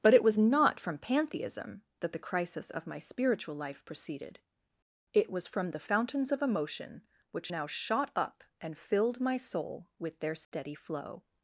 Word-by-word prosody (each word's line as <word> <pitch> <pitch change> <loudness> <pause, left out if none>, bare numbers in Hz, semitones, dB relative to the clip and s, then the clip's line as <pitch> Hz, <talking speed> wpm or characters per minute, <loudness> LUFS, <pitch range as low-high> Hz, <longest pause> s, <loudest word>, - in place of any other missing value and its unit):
But 215 +2 +9
it 250 - +10
was 220 -1 +6
not 240 +8 +6
from 170 -5 -5
Pantheism 265 - -2 0.2
that 170 -2 -3
the 165 - -8
crisis 175 -2 0
of - - -7
my - - -8
spiritual 240 - +1
life 145 -1 -8
proceeded; 155 -2 -6 0.7
it 425 +1 +5
was 180 -1 -1
from 185 -3 -3
the 155 -2 -8
fountains 240 - +1
of 280 - +1
emotion 205 - -2 0.3
which - - -5
now - - -4
shot - - 0
up - - -2 0.2
and 160 -1 -8
filled 220 - +1
my 255 0 +1
soul 180 -8 -1
with 160 -1 -6
their 155 0 -3
steady 145 -2 -3
flow. 150 -1 -9
190 Hz, 175 wpm, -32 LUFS, 160-250 Hz, 0.7 s, it